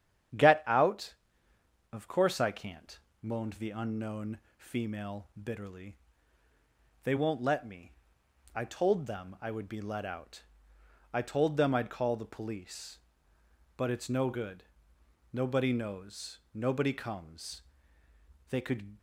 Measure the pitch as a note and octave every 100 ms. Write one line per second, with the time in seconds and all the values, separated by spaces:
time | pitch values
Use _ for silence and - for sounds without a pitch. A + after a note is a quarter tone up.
0 | _ _ _ A2 D3 D3+ - A#2+ D#3+ G#3
1 | - - _ _ _ _ _ _ _ G#2+
2 | - - F#3+ - A2+ - G2 E2+ - -
3 | _ _ A2 A#2 A2 G2+ A2 G#2 A2+ A2
4 | A2 G#2+ G#2+ A2 _ _ - A#2+ A2+ G#2
5 | G2+ G2+ G2+ - G#2 G#2+ G2+ F#2 G2 -
6 | _ _ _ _ _ _ _ _ _ _
7 | - C3+ D#3 C#3 B2+ C#3+ A#2 F2+ E2+ -
8 | _ _ _ _ - A2+ A#2+ - F3+ G3+
9 | B2 G2 F#2 - A2+ A2 G2+ G#2+ G2+ G#2+
10 | G2 E2+ - - - - - - - -
11 | _ A#2+ A#2+ C#3+ D#3 D3+ C#3+ B2+ A#2+ -
12 | B2 A#2 A2 - A2 G#2 F2+ - - -
13 | _ _ _ _ _ _ _ - B2+ A#2+
14 | - B2+ C3 B2 G#2 F#2+ - _ _ _
15 | _ _ _ A#2+ B2+ C3 C3 A#2+ A2 F#2+
16 | G2 - - - _ G#2+ B2 C3+ C#3 C3+
17 | A#2+ G2 D#2+ E2 - - - _ _ -
18 | _ - - - _ C3 B2 A#2+ G2+ G#2